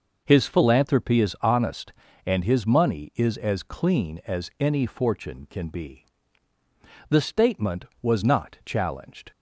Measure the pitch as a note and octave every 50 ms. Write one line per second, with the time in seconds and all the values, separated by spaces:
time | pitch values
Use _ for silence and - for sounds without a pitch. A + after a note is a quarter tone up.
0 | _ _ _ _ _ - C#3 C3+ - - - F#3 E3 A#2 A#2 C3 C#3+ - D3 B2
1 | - - A#2+ A#2 A2 F#2+ - - - A2+ A#2+ B2 A#2+ E2 - - - - - _
2 | _ _ _ _ _ F#2+ F#2 F#2 F2 G2+ C3 B2+ G2 A2 A#2+ D3+ F3 D3 F2+ D2
3 | D2+ - _ - A#2 A#2 G#2 - - G#2+ G2 F#2 - _ - - - F3+ F#3 C#3+
4 | F2+ D#2 D#2+ E2+ _ - F#2+ F2+ F2 - _ _ C#3 D3 D3 C#3+ C3 A2 - -
5 | B2+ A#2 G#2+ _ - - C2+ B1+ D2 _ - G#2 E2+ D#2+ E2 F2+ D#2+ C#2 B1+ -
6 | _ _ _ _ _ _ _ _ _ _ _ _ _ _ _ _ _ - - -
7 | - _ D3+ D3+ - - - - A3 B3+ - - G#2 F#2+ F2 F#2 - _ _ _
8 | - A#2 A#2 G2+ F#2+ A#2+ C#3+ G#2+ - - - _ _ - - A2+ F#2 E2+ C#2 C2+
9 | - - - - - - _ _